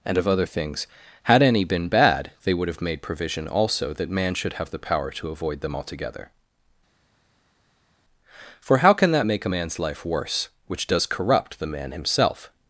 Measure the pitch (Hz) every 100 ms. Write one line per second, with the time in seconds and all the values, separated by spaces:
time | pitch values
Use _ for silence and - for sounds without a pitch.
0 | - 92 92 95 87 85 76 71 - -
1 | - - - 123 139 110 90 90 85 110
2 | 131 73 76 _ - 87 87 82 87 78
3 | - 80 82 - 78 101 110 - 71 76
4 | 82 95 92 92 92 - 85 78 - 78
5 | 69 - 80 78 80 73 78 71 - 71
6 | 71 - - _ _ _ _ _ _ _
7 | _ _ _ _ _ _ _ _ _ _
8 | _ _ _ - - - - 135 175 202
9 | 180 156 110 104 98 90 82 - 80 73
10 | 85 80 - - - _ _ 90 - 87
11 | - - 95 127 - - 78 73 67 78
12 | 76 - 113 - - _